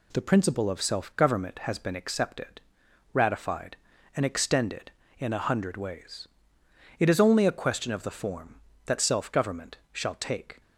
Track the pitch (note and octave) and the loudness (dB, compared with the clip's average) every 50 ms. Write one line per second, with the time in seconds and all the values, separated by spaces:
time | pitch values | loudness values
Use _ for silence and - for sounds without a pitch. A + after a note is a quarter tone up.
0 | _ _ - - - - F#3+ G3 F#3+ D#3+ B2+ A#2+ A2 G2 F#2+ - - - A#2 G2 | _ _ -4 -4 2 6 4 6 6 4 0 0 0 -2 -2 -2 -2 -2 -2 -2
1 | - - _ - D#3 C#3 A#2+ G2 F#2 F2+ - - - - G#2+ - - G2+ F2+ F2+ | -4 -8 _ 2 2 4 4 0 -2 -6 -8 -8 -6 -6 -6 -6 -6 -8 -8 -8
2 | _ - - - B2 - - - - - - - _ _ _ _ _ _ _ _ | _ -8 -4 -4 -4 -4 -4 -14 -14 -14 -16 -20 _ _ _ _ _ _ _ _
3 | _ _ _ C3+ A#2 G#2+ G2 - - - F2 D#2+ F2 F#2 - _ _ _ _ _ | _ _ _ 2 2 2 2 -2 -4 -6 -6 -6 -8 -16 -18 _ _ _ _ _
4 | _ _ _ - C#3 C3+ - - - - - C3+ A#2+ F#2+ F#2 - - - _ _ | _ _ _ -2 -2 -2 0 -2 0 2 2 2 2 0 -4 -10 -14 -18 _ _
5 | _ _ _ - C3+ A#2 A2 G#2 - - C3 A2 F#2+ F#2 F2 G2 G2 F#2+ F2 D#2 | _ _ _ -8 -4 -4 -4 -2 -2 -2 -2 -2 -2 -6 -8 -8 -8 -8 -8 -12
6 | - - - - - _ _ _ _ _ _ _ _ _ _ _ - - - _ | -16 -18 -18 -18 -18 _ _ _ _ _ _ _ _ _ _ _ -20 -20 -2 _
7 | E3+ D#3+ E3+ E3 G#3 A3 A3+ A3 G#3 F#3 - - - C3+ A#2+ - - A#2+ A2 G2+ | 2 4 6 6 8 8 8 6 6 4 2 2 -2 -2 -2 -2 -4 -4 -4 -4
8 | - - - - - G#2 F2+ E2 E2 E2 - - - - _ _ _ - B2+ - | -4 -8 -8 -4 -6 -6 -6 -6 -12 -16 -20 -20 -20 -20 _ _ _ -4 -2 0
9 | - - C3 G#2 - - - C#3 A#2+ G#2 F2 E2 E2 - - _ _ _ _ - | 2 2 2 0 0 0 0 0 0 0 -4 -8 -10 -16 -20 _ _ _ _ -6
10 | - G2+ F2 _ - - - - - - - - _ _ _ | -6 -6 -6 _ -6 -6 -6 -6 -6 -16 -20 -20 _ _ _